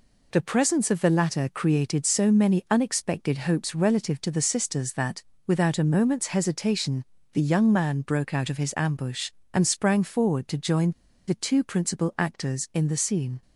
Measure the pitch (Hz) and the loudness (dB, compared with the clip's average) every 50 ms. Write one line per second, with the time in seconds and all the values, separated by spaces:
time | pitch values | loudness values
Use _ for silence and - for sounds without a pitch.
0 | _ _ _ _ _ _ - 175 - - - 233 277 - 349 302 220 - 214 170 | _ _ _ _ _ _ -2 -2 0 2 0 0 2 2 2 0 0 0 0 2
1 | - 170 165 170 170 160 - 151 135 135 _ - - 160 151 147 143 - - 151 | 2 2 4 4 2 0 0 -2 -4 -4 _ -2 0 2 2 2 0 0 -2 -2
2 | 143 - - - 202 214 214 208 208 196 190 180 - _ 214 233 262 - - - | -2 0 0 2 2 4 4 4 4 4 2 0 2 _ 0 0 0 0 -4 -4
3 | - - 170 - _ 156 139 139 131 165 170 151 - - - 160 180 208 226 214 | -4 -4 -6 -2 _ -2 -2 -2 0 0 0 0 -2 -4 -2 0 2 2 2 2
4 | - - 151 - - 175 151 160 151 - - 240 - - - 143 131 131 - - | 0 -2 -4 -4 -4 -4 -2 -2 -2 -2 -2 -4 -4 -2 -4 -4 -4 -4 -4 -4
5 | 131 127 - - _ - - - _ - 180 170 175 165 156 - 156 151 156 185 | -4 -4 -6 -10 _ -20 -20 -12 _ -2 0 2 2 2 2 2 2 2 4 2
6 | 226 247 277 247 - - - 196 175 185 160 - - 220 214 - - 147 135 131 | 2 2 0 -2 -4 -2 -2 0 0 0 -4 -2 -2 -2 -2 0 -2 -4 -4 -4
7 | 127 _ - - _ _ _ 151 151 147 165 196 220 226 208 190 165 151 143 139 | -6 _ -20 -20 _ _ _ 0 2 2 2 4 4 4 4 4 2 0 -2 -2
8 | 139 - 147 147 143 - - 139 135 - 143 143 143 143 - - 156 160 147 131 | -2 0 -2 -2 0 -2 -2 -2 -2 -2 -2 -4 -4 -4 -2 -2 -2 -2 -2 -2
9 | 131 127 127 - - - - - - _ - 190 175 - - - - 196 202 202 | -4 -6 -6 -6 -10 -10 -12 -16 -20 _ 0 0 2 0 0 0 2 2 2 2
10 | 185 - - 240 233 214 156 131 131 - - 143 - - 165 160 170 175 170 _ | 0 0 0 0 2 2 0 0 -2 -4 -6 -6 -2 0 0 2 2 0 -2 _
11 | _ _ _ _ _ - 220 _ - - 269 269 262 - - 185 175 - 190 - | _ _ _ _ _ -6 -4 _ -2 0 0 0 0 0 -2 -2 -2 -2 -2 -2
12 | 165 170 - - 175 165 - - - 135 131 135 - - - 165 156 151 156 151 | -2 -2 0 -2 -4 -4 -4 -6 -4 -4 -4 -4 -6 -4 -2 0 0 0 0 -2
13 | - - 214 175 135 123 127 127 _ _ _ | -2 -2 -2 -2 -2 -4 -6 -8 _ _ _